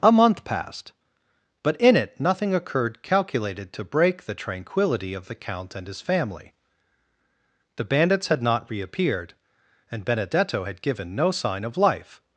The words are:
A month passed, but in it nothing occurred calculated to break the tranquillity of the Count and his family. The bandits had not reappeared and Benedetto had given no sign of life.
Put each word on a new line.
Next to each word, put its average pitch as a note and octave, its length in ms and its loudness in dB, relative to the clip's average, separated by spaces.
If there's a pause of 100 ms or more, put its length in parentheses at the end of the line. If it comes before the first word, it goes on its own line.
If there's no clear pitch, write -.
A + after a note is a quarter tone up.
A G#3+ 80 8
month A3+ 320 6
passed, - 500 -8 (680)
but - 180 0
in A#3+ 160 8
it A2 240 0
nothing F#3 360 0
occurred A#2+ 480 -2
calculated G#2 720 -2
to G#2+ 100 -8
break F3 400 0
the G#2+ 100 -8
tranquillity G2+ 800 -4
of F#2 140 -10
the - 80 -10
Count F#2 400 -8
and F#2 100 -8
his G2 160 -12
family. B2+ 520 -2 (1200)
The A#2 100 -4
bandits E3+ 420 2
had - 140 2
not A#2 280 0
reappeared G2+ 680 -4 (580)
and G#2+ 120 -8
Benedetto A#2 580 0
had F#2 220 -8
given F#2+ 320 -4
no D#3 160 0
sign G2+ 340 -4
of A#2+ 140 -6
life. E3 440 0 (160)